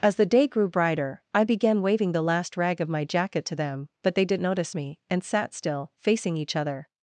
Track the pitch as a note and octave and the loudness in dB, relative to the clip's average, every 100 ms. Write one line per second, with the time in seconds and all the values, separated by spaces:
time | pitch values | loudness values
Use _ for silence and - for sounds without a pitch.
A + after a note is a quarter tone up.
0 | G#3 G3 G3 A#3+ C#4+ A3 G3+ F3+ E3+ D#3 | 2 2 4 4 4 2 0 2 2 0
1 | C3+ C3+ _ G3+ A3 A3 A3 G#3+ F#3+ G#3+ | -2 -6 _ 0 2 2 4 4 2 2
2 | F#3 E3 D#3+ E3+ F3+ - F3 F3 D#3+ D#3 | 2 0 0 0 -2 -2 -2 0 -2 -2
3 | D3+ F3 F#3 D#3+ - D3+ D3 C3+ C#3+ _ | -2 -2 -2 -4 -4 -6 -6 -6 -12 _
4 | F#3 F3+ F#3+ F#3+ F3+ F#3+ E3 E3 C#3 D#3 | -2 0 0 0 0 -2 -4 -6 -8 -12
5 | _ F#3 - G#3 - - E3 C#3+ C#3+ _ | _ -4 -2 -4 -4 -6 -4 -4 -8 _
6 | - A3 F#3 D#3+ D3+ D#3+ D3 C#3 C#3+ _ | 0 0 0 -4 -2 -4 -4 -6 -12 _